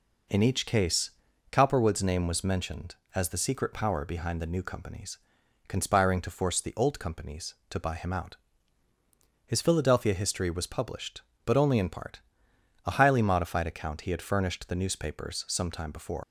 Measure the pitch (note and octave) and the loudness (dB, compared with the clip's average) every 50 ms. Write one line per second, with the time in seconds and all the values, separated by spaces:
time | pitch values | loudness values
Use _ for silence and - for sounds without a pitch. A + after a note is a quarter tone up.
0 | _ _ _ _ _ _ - G2 G#2+ B2+ C3 - - - - A2+ F#2+ E2 - - | _ _ _ _ _ _ 2 4 4 4 2 0 -4 0 2 2 2 2 0 -2
1 | - - _ _ _ _ _ _ _ _ - C3+ C3+ C3+ C#3+ C3 A2+ G#2+ G2 - | -2 -4 _ _ _ _ _ _ _ _ 4 4 4 6 6 4 4 4 4 2
2 | G2 F#2 F2+ F2+ F2 E2+ E2+ - - F#2+ F#2 F2+ - - D#2 - - E2+ - _ | 2 2 2 2 2 0 -2 -2 0 0 0 0 -2 -6 -8 -10 -10 -14 -16 _
3 | _ _ - F#2+ F2+ - - G2+ - - C3 - - - - - A2+ G#2+ F#2 D2+ | _ _ -4 -2 -2 -2 -2 -2 -2 -2 0 -2 -2 -4 -4 -2 -2 0 0 -2
4 | C#2+ - F2 D#2+ D#2+ E2+ E2+ E2 E2 D#2+ E2+ F#2 F2+ - - - - - - - | -2 -4 -6 -4 -4 -4 -4 -2 -4 -2 -2 -4 -4 -4 -10 -10 -10 -12 -12 -12
5 | - - - _ _ _ _ _ _ _ _ _ _ - - G2 - - G#2 G2 | -12 -14 -14 _ _ _ _ _ _ _ _ _ _ -4 -2 -2 0 4 4 6
6 | F#2+ F#2 F#2 F#2 - F#2+ - - F#2+ F2+ - - - - - - A#2+ C#3+ C#3+ - | 6 6 2 0 -2 -6 -4 -2 -2 0 0 -2 -4 -6 -2 0 0 0 0 -2
7 | - E2+ D#2+ - D#2 D2+ D2 D#2+ - - - _ _ _ - - - D#2+ E2 - | -8 -8 -8 -8 -10 -12 -10 -10 -12 -14 -14 _ _ _ -8 -6 -4 -4 -6 -4
8 | - F2 F#2 F2+ - - - _ _ _ _ _ _ _ _ _ _ _ _ _ | -6 -4 -4 -4 -6 -8 -18 _ _ _ _ _ _ _ _ _ _ _ _ _
9 | _ _ _ _ _ _ _ _ _ _ A#2+ - - E3 E3+ E3 C3 C3 B2 A#2+ | _ _ _ _ _ _ _ _ _ _ -2 0 2 4 2 4 6 6 4 6
10 | - A2 F#2+ F2 G#2 - - - F#2+ F2 E2 F2 - - - - B2 - - - | 4 0 0 0 -2 -4 -2 -2 -2 -2 0 -2 -6 -4 -4 -4 -4 -4 -6 -10
11 | - - _ - _ _ _ _ _ - A#2+ C3+ D3 C#3+ C3 A2+ F#2 E2+ - - | -12 -12 _ -14 _ _ _ _ _ 2 4 4 6 6 4 2 2 0 -2 -8
12 | - - - - _ _ _ _ _ _ _ _ _ _ _ _ _ - - - | -12 -12 -14 -18 _ _ _ _ _ _ _ _ _ _ _ _ _ -4 4 6
13 | C3+ C#3+ C#3 B2 A2 G2+ F#2 F2 F2 - - F2+ E2 D#2+ - - - D#2+ D2+ D2+ | 6 6 6 6 4 4 4 2 2 0 -2 -2 -2 -2 -6 -6 -8 -8 -8 -6
14 | - F#2+ E2+ D2+ - - G2+ G2+ F#2+ F2+ - - - - F2+ F2+ F#2+ F#2+ - - | -4 -4 -4 -4 -2 0 0 2 2 0 -2 -6 -6 -4 -2 -2 -2 -2 -4 -4
15 | - D#2 - - - - - - - - - - F#2 E2+ - - D#2+ D2+ D2 - | -6 -8 -8 -6 -10 -8 -8 -8 -8 -6 -4 -4 -4 -4 -4 -6 -8 -8 -8 -10
16 | - - E2+ D2 - _ | -8 -8 -8 -8 -8 _